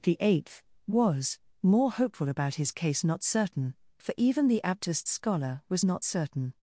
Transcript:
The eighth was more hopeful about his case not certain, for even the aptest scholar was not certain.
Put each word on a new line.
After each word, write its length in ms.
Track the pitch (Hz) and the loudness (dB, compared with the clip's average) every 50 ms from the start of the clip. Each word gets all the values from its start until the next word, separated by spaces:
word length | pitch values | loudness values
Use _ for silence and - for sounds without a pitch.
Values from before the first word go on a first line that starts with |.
| - | 2
The 140 | 180 170 - | 0 0 2
eighth 440 | 190 214 190 147 - - - - _ _ - - _ | 2 2 2 2 0 -6 -20 -20 _ _ -20 -14 _
was 500 | - 214 233 240 202 147 135 135 - - _ _ - _ _ | -2 0 2 2 2 2 0 -2 -6 -8 _ _ -20 _ _
more 300 | - 185 196 233 269 262 | 4 4 4 4 4 2
hopeful 360 | 196 - 254 233 - - 151 | 2 0 -2 -2 0 -4 -4
about 280 | 139 135 - 143 139 - | -2 -2 -2 -2 -2 -2
his 160 | - 147 - | -2 -4 -4
case 320 | - - 170 156 139 - - | -4 -2 -2 -2 0 0 0
not 180 | 165 165 - - | 0 -2 -2 -4
certain, 520 | - - 220 208 180 _ 139 131 131 - _ - - _ _ | -2 0 0 0 0 _ -4 -4 -4 -6 _ -20 -20 _ _
for 160 | - - - | -8 -8 -2
even 300 | - 240 254 254 302 285 | 0 0 2 2 4 4
the 140 | 254 233 214 - | 4 2 2 0
aptest 460 | 180 190 202 - 175 165 - - | -2 -4 -2 -4 -4 -4 -4 -4
scholar 560 | - - - - 220 196 156 135 131 131 139 _ _ | -6 -8 -4 -2 -2 -2 0 -2 -4 -6 -8 _ _
was 160 | 180 175 | -2 0
not 240 | - 185 180 - - | 0 0 0 -2 -4
certain. 520 | - - 180 156 - - 135 131 127 - _ _ _ _ | -4 -2 -2 -4 -2 -4 -6 -6 -6 -8 _ _ _ _